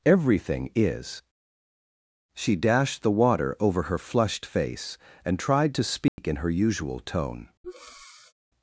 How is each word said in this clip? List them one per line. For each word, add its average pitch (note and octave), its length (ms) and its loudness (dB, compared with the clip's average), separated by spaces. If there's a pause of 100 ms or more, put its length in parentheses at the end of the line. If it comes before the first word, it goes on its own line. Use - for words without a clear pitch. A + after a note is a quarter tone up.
Everything G#2+ 680 2
is." C#2 480 -2 (1120)
She - 220 0
dashed A#2+ 460 2
the A2 80 2
water G2+ 500 2
over F2+ 240 2
her F2 140 -4
flushed - 480 -2
face C2 500 -6 (300)
and F#2 120 0
tried C#3+ 360 0
to A#2+ 100 0
speak - 420 -4
in D2+ 120 -2
her E2+ 120 -2
usual E2+ 500 -2
tone. A#1+ 500 -6 (1120)